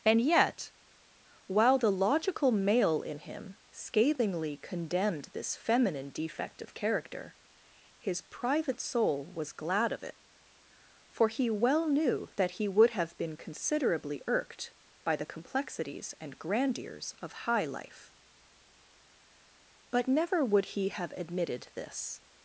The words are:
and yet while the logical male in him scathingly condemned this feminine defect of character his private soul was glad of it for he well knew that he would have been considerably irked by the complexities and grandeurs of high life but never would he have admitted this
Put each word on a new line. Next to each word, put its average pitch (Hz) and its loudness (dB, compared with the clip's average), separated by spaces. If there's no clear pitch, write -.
and 226 6
yet 254 2
while 226 6
the 226 4
logical 247 2
male 196 4
in 147 -6
him - -12
scathingly 202 0
condemned 175 -2
this - -8
feminine 180 0
defect - -6
of - -12
character - -4
his 180 -4
private 269 -2
soul 151 0
was 156 -6
glad 190 0
of - -6
it - -12
for 220 2
he 233 0
well 269 2
knew 277 2
that 180 2
he 208 -2
would 214 8
have 170 -4
been 160 -6
considerably 160 -2
irked - -4
by 156 0
the 147 -6
complexities 160 -6
and 147 -12
grandeurs 202 -4
of 165 -10
high 226 0
life - -10
but 247 0
never 311 2
would 202 4
he 196 -2
have 185 -6
admitted 165 -4
this - -10